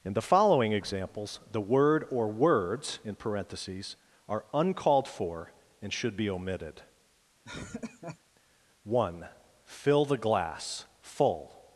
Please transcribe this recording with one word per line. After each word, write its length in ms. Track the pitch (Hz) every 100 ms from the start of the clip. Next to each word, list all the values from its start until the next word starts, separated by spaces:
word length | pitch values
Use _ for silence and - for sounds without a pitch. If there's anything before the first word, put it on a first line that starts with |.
In 100 | 92
the 80 | 101
following 520 | - 185 214 151 110
examples 680 | 104 - 98 92 - 104 - -
the 100 | 110
word 460 | 98 131 147 156 -
or 180 | 127 107
words 720 | 110 160 131 87 127 - -
in 80 | 110
parentheses 840 | 98 113 104 95 95 - 95 - - _ _ -
are 160 | 107 -
uncalled 560 | 147 180 185 165 139 131
for 420 | - 92 82 85 _ _ _
and 100 | 101
should 240 | - 117 101
be 140 | 104
omitted: 540 | 92 92 90 80 - - _ _ _ _ _ - - - - 226 - 170 160 _ _ _ _ _ _
one, 420 | 104 120 95 85 85 - _ _
Fill 400 | _ - 143 143
the 120 | 139 135
glass 720 | 110 104 82 76 - - - _
(full). 640 | - - 135 82 69 - -